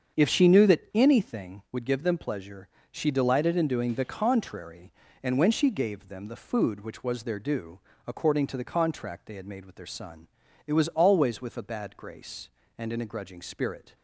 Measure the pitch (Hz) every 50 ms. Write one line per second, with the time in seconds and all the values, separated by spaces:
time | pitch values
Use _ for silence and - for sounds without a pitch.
0 | _ _ _ - 151 - - - 180 175 180 202 214 202 175 - - _ - 214
1 | 254 285 285 226 - - - 104 92 87 95 95 _ _ - 123 117 123 135 139
2 | 151 180 175 160 - - 110 101 95 101 101 98 95 _ _ _ _ _ - -
3 | - 151 135 131 127 123 127 143 156 165 170 180 160 139 127 120 120 120 117 127
4 | 131 - - - 214 233 262 233 - - - 95 82 82 82 87 90 98 _ _
5 | _ _ _ _ - 127 127 131 156 214 226 - - 269 208 151 123 107 104 98
6 | - 95 98 92 101 107 113 - - - - 240 165 120 104 101 101 110 - -
7 | - 123 123 117 110 120 107 101 104 143 151 117 85 82 87 - _ _ _ _
8 | _ - - - - 156 147 151 143 - - 123 120 - - 170 165 160 156 -
9 | - 101 87 - _ - 104 98 92 101 101 98 95 95 90 - 90 - - -
10 | 107 87 82 80 80 _ _ _ _ _ _ _ _ - 151 160 151 160 - 156
11 | 170 196 202 175 143 123 113 - 123 117 - 120 101 - 113 107 104 98 - -
12 | - 98 85 - - - - - - _ _ _ _ _ _ - 113 113 117 117
13 | 117 104 - 107 98 92 92 87 - - - - 135 110 87 71 - - _ _